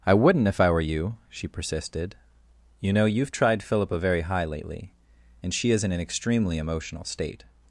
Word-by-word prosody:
"I 95 - +7
wouldn't 125 - +6
if 100 - -1
I 90 - +7
were 85 -1 +3
you," 80 +8 -3
she - - -8
persisted. 80 +3 -6 0.6
"You 95 - -1
know, 105 +1 +5
you've 120 +6 +1
tried 110 -3 +3
Philippa 100 -4 -1
very 90 -1 +1
high 90 +1 -2
lately, 75 -1 -10 0.5
and 90 0 -4
she 120 +6 +2
is 110 -2 +3
in 100 - 0
an 85 - -2
extremely 90 +2 0
emotional 80 0 -6
state. - - -7
95 Hz, 185 wpm, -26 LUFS, 80-110 Hz, 0.6 s, I